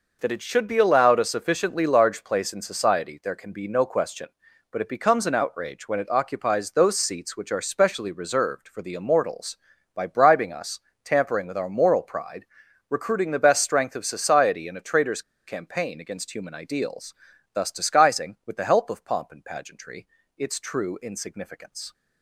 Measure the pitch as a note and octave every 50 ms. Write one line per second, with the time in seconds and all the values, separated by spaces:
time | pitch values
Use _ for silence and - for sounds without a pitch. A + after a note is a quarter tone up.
0 | _ _ _ _ - A#2+ A#2+ A2+ - - - A#3+ A3 G#3 A3+ A3+ G#3+ F#3+ D3+ C3
1 | B2 B2 A#2+ A#2 A2+ - - A#2 - - E3 - - F#3 - E3 E3 D3+ C3+ A#2
2 | A2+ A2+ G#2 - _ - A2 G2 F#2+ - - G2+ F#2+ - F#2 - - A2+ G2+ E2+
3 | D#2 D2 D2+ D2+ _ G2 F#2 - - G#2 F2+ G2+ G2 G2+ A2 B2+ B2+ B2 - G#2
4 | E2+ - - - - - _ _ _ _ _ _ _ _ - A2+ G#2+ - C3 -
5 | - G#3+ A#3 A#3 G3 F3 C3+ A#2 F#2+ - _ F2 F2 D2+ C2+ _ - - G#2+ G2+
6 | G2+ - A2 C3 C#3 - C#3 - - A#2+ G#2+ G#2 G2+ - _ D3+ E3+ G3+ G3+ -
7 | - - F#2+ F2 F2 - - - G2+ - G#2+ F#2 - - - - G3 F#3+ - -
8 | A2 G2 F2 F2 F2 F2 A#2+ C3 A#2+ E2 C#2 _ _ - _ G#2+ F2 F2+ F2 F2
9 | F#2+ B2 D#3+ E3 C3 F#2+ - - - - - _ _ _ _ _ _ _ _ F#2
10 | F#2 F2+ _ A#2+ C3+ D3 D#3+ C#3+ A2+ F2+ D2+ D2 - - - - _ _ _ _
11 | _ - D3 C#3+ C3+ - B2 G#2 F#2 F2 F#2 G2 F#2 F#2 G2 A#2 D#3 F#3 D#3+ G2
12 | - _ - F2+ - - D#2 F#2+ _ _ _ _ _ _ _ _ _ _ C#3+ C#3+
13 | - - A3+ G3+ F#3 D#3+ D3+ C3+ C3+ D3 C#3 - - - D#3 C#3 C3 B2+ - A#2+
14 | G2+ - - G#2+ - - D#3 D3 C3+ G#2 F2+ E2 D#2+ E2+ F#2 F#2 _ - - D#3
15 | D3 B2+ A2+ - - _ _ _ _ - - F2+ E2+ _ - F3 F3 D#2 D2+ D#2
16 | E2 - G2 F#2 - - - A2 F#2 F2 D#2 D#2 D#2+ - C#3+ C#3+ A2+ - - -
17 | - - _ _ - _ _ _ _ _ _ G2+ F#2 - _ - F2+ - - D3
18 | D#3+ D3 B2 - D#2+ F2 G#2+ _ _ - A2 - F#2 - E3 A3+ - - G#2+ -
19 | _ - B2 F2 D2+ _ D#2 D2 _ - E2+ C#2+ C#2 - D2 - - - B1 F2+
20 | _ _ _ _ _ _ _ _ C#3 C3+ - - - - - C3+ G#2 F2+ F#2 -
21 | - A2+ G2+ F#2+ - G2 _ G#2 F#2 _ - _ - - _ - - - _ _
22 | _ _ _ _